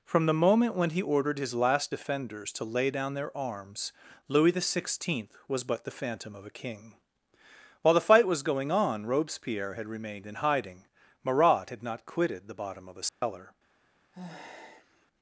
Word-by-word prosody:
From 170 -2 +2
the 155 - +4
moment 205 +9 +5
when 175 -2 +1
he 180 +4 0
ordered 145 -4 0
his 135 -3 -4
last 125 +4 +2
defenders 120 -8 -6
to - - -5
lay 125 +4 0
down 135 0 -3
their 140 +1 -6
arms, 100 -7 -6 0.3
Louis 150 +5 +6
the 180 0 -3
Sixteenth. 175 - -2
was 130 -2 -2
but 120 -2 -4
the - - -7
phantom 110 -3 -7
of 100 0 -16
a 105 - -14
king. 110 -3 -11 0.9
While 160 +1 +7
the 170 - +6
fight 220 +3 +8
was 170 -6 0
going 135 +2 -1
on, 170 - +1
Robespierre 120 - -2
had 110 0 -8
remained 110 -2 -9
in 105 - -11
hiding; 115 -11 -1 0.4
Marat 135 +3 +4
had 125 -2 -12
not 115 -1 -8
quitted 170 - -2
the 110 - -13
bottom 95 -3 -10
of 90 - -18
a - - -15
cellar. - - -5
130 Hz, 175 wpm, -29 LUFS, 110-155 Hz, 0.9 s, fight